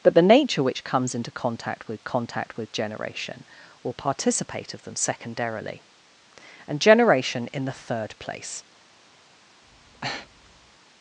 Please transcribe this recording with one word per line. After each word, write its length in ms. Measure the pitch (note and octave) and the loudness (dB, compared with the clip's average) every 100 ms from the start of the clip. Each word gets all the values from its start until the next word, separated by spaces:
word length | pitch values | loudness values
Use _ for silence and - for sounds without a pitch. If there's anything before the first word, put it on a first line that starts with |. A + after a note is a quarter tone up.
But 120 | F3+ | 6
the 60 | E3+ | 6
nature 420 | F3+ B3 C#4 - | 8 8 6 0
which 200 | C3 - | 0 -2
comes 300 | - C3+ B2+ | -2 -2 0
into 180 | A#2+ A#2 | -4 -6
contact 560 | - B2 A#2 - - - | -4 -4 -4 -8 -8 -8
with 160 | G#2+ | -10
contact 540 | - B2+ A#2 A2 - - | -4 -4 -2 -6 -8 -8
with 160 | A2 | -8
generation 720 | - G#2+ A2 - - - B2 - - - - | -6 -6 -6 -8 -8 -10 -12 -18 -20 -20 -10
will 120 | C3 | -10
participate 760 | - C#3+ C#3 B3 - - A2 - | -4 -4 0 0 -2 -4 -10 -10
of 100 | A#2 | -14
them 120 | - | -12
secondarily. 880 | A2 - A#2 A#2 A#2 A#2 A2 G2 - _ _ _ _ _ - - - - | -4 -4 -4 -8 -6 -4 -4 -10 -12 _ _ _ _ _ -20 -20 -20 -8
And 120 | D3 | 2
generation 720 | G#3 A3 A#3 C#3 B2 B2+ A#2+ | 6 8 8 4 2 -6 -6
in 120 | C#3+ | -4
the 60 | C3 | -6
third 440 | - - A#2 G#2+ - | -6 -6 -6 -6 -10
place. 440 | - - - - - _ _ _ _ _ _ _ _ _ _ _ _ - - - - - - _ _ _ _ _ | -12 -12 -12 -14 -16 _ _ _ _ _ _ _ _ _ _ _ _ -12 -10 -10 -14 -20 -20 _ _ _ _ _